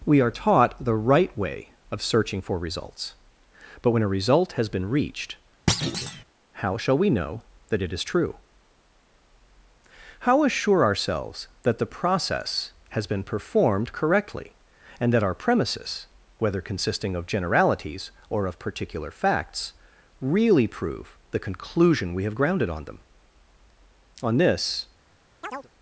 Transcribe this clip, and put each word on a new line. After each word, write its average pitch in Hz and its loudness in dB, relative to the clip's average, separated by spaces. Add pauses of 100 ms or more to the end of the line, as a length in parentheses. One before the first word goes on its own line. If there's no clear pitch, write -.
We 147 6
are 120 2
taught 131 2
the 120 0
right 135 2
way 71 -6 (180)
of 104 -6
searching 104 0
for 95 -4
results, - -8 (680)
but 120 4
when 117 4
a 101 0
result 113 2
has 110 -2
been 95 -4
reached, - -4 (1160)
how 98 -4
shall 135 2
we 202 4
know 92 -2 (260)
that 101 0
it 90 -4
is 87 -6
true? 165 -2 (1900)
How 269 4
assure 196 4
ourselves 85 -2 (160)
that 117 2
the 113 0
process - -2 (180)
has 110 -4
been 98 -2
performed 113 0
correctly, - -2 (420)
and 120 2
that 113 4
our 92 0
premises, - -2 (320)
whether 101 0
consisting 95 -4
of 87 -6
generalities 98 0 (180)
or 104 -2
of 90 -6
particular 82 -8
facts, - -2 (480)
really 170 4
prove - -8 (140)
the 110 -4
conclusion 113 0
we 95 -2
have 107 -4
grounded 139 0
on 78 -8
them? - -16 (1160)
On 117 0
this - 0 (920)